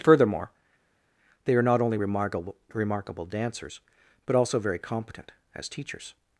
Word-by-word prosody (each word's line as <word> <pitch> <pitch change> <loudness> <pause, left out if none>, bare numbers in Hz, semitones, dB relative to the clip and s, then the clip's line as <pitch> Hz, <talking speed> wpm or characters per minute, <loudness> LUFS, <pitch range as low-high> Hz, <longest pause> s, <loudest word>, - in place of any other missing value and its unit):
Furthermore, 155 -10 +7 0.9
they 130 - +4
are 120 - +6
not 120 0 +5
only 115 -2 +2
remarkable 100 -2 -2 0.2
remarkable 105 -5 -3
dancers, 115 +5 -6 0.5
but 130 - +3
also 125 -1 +4
very 105 -5 -2
competent 115 -1 -8 0.2
as - - -8
teachers. - - -10
110 Hz, 130 wpm, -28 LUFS, 100-120 Hz, 0.9 s, Furthermore